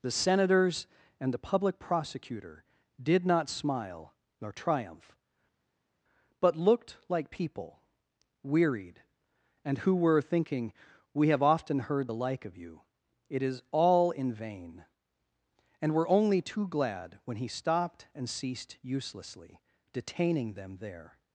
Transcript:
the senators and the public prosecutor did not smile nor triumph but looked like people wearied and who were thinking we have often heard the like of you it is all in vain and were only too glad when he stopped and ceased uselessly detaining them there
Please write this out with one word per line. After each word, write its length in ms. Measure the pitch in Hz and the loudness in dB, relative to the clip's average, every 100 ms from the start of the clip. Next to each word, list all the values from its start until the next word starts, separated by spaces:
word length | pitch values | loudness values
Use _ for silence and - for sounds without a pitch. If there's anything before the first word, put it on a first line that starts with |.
the 100 | 127 | -4
senators 760 | - 185 190 190 190 185 165 - _ _ _ | -2 2 4 6 4 4 -2 -12 _ _ _
and 120 | 131 | -4
the 80 | 120 | -4
public 380 | - 190 196 - | -2 0 0 -2
prosecutor 840 | - 170 151 127 - 113 87 78 _ _ _ - | -2 -2 -2 -12 -10 -12 -12 -18 _ _ _ -8
did 220 | 131 180 | 0 2
not 260 | 180 170 147 | 4 2 0
smile 680 | - 147 131 101 82 76 _ _ _ | -4 -4 -4 -6 -12 -16 _ _ _
nor 100 | 107 | -12
triumph 640 | - - 147 98 80 _ _ _ _ _ _ _ _ _ _ _ _ _ _ | -6 -2 -2 -4 -14 _ _ _ _ _ _ _ _ _ _ _ _ _ _
but 160 | 180 160 | 2 4
looked 420 | 180 233 - - _ | 4 4 0 -20 _
like 220 | 175 143 | -4 -4
people 520 | - 165 - 82 _ _ _ _ _ _ _ | -6 -6 -6 -12 _ _ _ _ _ _ _
wearied 580 | 139 156 165 117 90 - _ _ _ _ _ _ | 0 2 2 0 -8 -20 _ _ _ _ _ _
and 140 | - 135 | -4 0
who 160 | 196 | 2
were 260 | 185 165 156 | 4 6 4
thinking 500 | - 170 156 131 113 _ - _ _ | 4 0 0 -4 -6 _ -20 _ _
we 180 | 143 151 | 2 4
have 120 | 143 | 6
often 380 | 143 160 - 139 | 4 4 2 -2
heard 280 | 113 143 | 0 -2
the 100 | 123 | -2
like 300 | 113 127 131 | -4 -4 -4
of 120 | 104 87 | -8 -14
you 240 | 85 80 _ _ _ _ _ | -16 -16 _ _ _ _ _
it 140 | 135 | -2
is 200 | 135 127 _ | -2 -4 _
all 400 | 156 175 175 175 | 2 6 6 4
in 220 | 139 131 | 0 -4
vain 500 | 110 110 98 85 85 - _ _ _ _ _ _ _ _ _ | -4 -10 -10 -14 -18 -20 _ _ _ _ _ _ _ _ _
and 140 | 156 | 0
were 140 | 156 165 | 2 4
only 320 | 190 214 190 | 4 4 2
too 260 | - 214 196 | 0 -6 -4
glad 540 | 160 127 95 82 98 | -2 -2 -4 -12 -14
when 140 | - 110 | -10 -8
he 100 | 123 | -8
stopped 600 | - - 170 175 _ - | -6 -2 0 -2 _ -20
and 160 | 151 123 | -10 -8
ceased 480 | - 131 123 - - | -6 -8 -8 -12 -16
uselessly 800 | 127 135 - 101 - - 82 80 _ _ _ | -6 -6 -6 -14 -16 -18 -20 -20 _ _ _
detaining 640 | 127 - - 170 160 113 | -10 -8 -2 0 0 -2
them 240 | 101 95 95 | -8 -14 -12
there 420 | 107 87 80 _ _ | -12 -14 -18 _ _